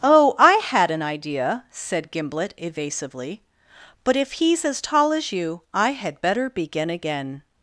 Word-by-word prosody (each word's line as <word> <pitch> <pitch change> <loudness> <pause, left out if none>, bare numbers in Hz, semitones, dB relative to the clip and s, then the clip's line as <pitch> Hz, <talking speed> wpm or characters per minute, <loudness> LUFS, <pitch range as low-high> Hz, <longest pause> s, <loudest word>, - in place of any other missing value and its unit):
"Oh, 290 -1 +8
I 320 +4 +11
had 380 - +3
an 160 -1 -3
idea," 150 - -4
said 160 -4 -5
Gimblet 160 +4 -5
evasively. 150 - -8 0.6
"But 255 - +3
if 275 -1 0
he's 330 0 +1
as 285 -2 -2
tall 300 0 +3
as 315 -1 -2
you, 170 -3 -5
I 215 +5 +3
had 175 - -8
better 225 +10 0
begin 160 - -4
again. 145 -5 -6
175 Hz, 155 wpm, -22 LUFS, -, 0.6 s, I